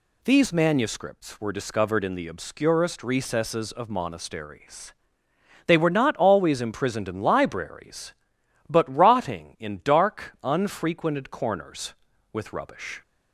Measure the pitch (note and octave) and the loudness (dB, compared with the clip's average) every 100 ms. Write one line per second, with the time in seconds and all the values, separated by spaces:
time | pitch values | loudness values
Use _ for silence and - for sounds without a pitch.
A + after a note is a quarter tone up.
0 | _ _ - C#4 B3+ E3+ D#3+ D3 A2 - | _ _ 2 4 4 2 4 2 0 -4
1 | C#2+ - - - G#2 G2 - A2 G#2+ A2 | -12 -14 -20 -8 -6 -6 -4 0 2 2
2 | F#2+ F2+ E2 E2+ - - D3+ E3 E3+ - | 0 -4 -8 -10 -14 -2 0 2 0 -4
3 | A#2 C3 - A#2 A2 A2+ G#2+ - A2+ G2 | -4 -4 -2 -2 -2 -6 -8 -10 -6 -6
4 | E2+ E2 - E2+ D2+ D2 - - - _ | -6 -8 -10 -12 -12 -18 -20 -20 -20 _
5 | _ _ _ _ _ - - E3+ E3+ F#3 | _ _ _ _ _ -10 4 4 6 2
6 | C#4 - F#3 G3 F3 C3 A#2 - C3 A2 | 0 4 6 6 4 0 -4 -4 -4 -4
7 | G2 F2+ B2 A#3 C#4 G2 D2 - - - | -6 -2 0 2 0 -2 -8 -14 -18 -18
8 | - _ _ _ _ _ - D#3+ D3+ C3+ | -18 _ _ _ _ _ 0 0 2 6
9 | F#3+ B3+ F#3 F#2 D2+ - G#2+ G2 - D3+ | 6 6 0 -10 -12 -12 -10 -6 2 4
10 | G3+ - - _ B2 D#3+ G3+ - E3 E3 | 4 -2 -18 _ -2 -2 -2 -4 -4 -2
11 | D#3+ D3 C3+ - B2 F#2 D2+ - - - | -4 -4 -8 -6 -4 -4 -8 -12 -14 -14
12 | _ _ _ A2 - E2 D2 - - - | _ _ _ -10 -8 -10 -10 -14 -16 -16
13 | _ _ _ | _ _ _